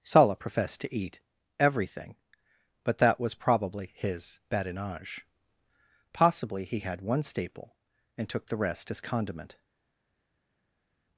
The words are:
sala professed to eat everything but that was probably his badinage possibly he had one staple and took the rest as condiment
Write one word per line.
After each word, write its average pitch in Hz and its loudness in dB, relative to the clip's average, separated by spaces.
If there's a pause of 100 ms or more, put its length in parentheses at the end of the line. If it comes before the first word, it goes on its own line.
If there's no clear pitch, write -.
sala 120 8
professed - -4
to - -6
eat 95 -6 (380)
everything 139 0 (680)
but 120 0
that 120 6
was 117 -2
probably 101 0
his - -4 (100)
badinage 92 -6 (880)
possibly 107 2
he 110 -4
had 92 -4
one 120 0
staple - -6 (420)
and 110 -4
took - -6
the 113 -4
rest 95 -2
as - -2
condiment 95 -4 (1600)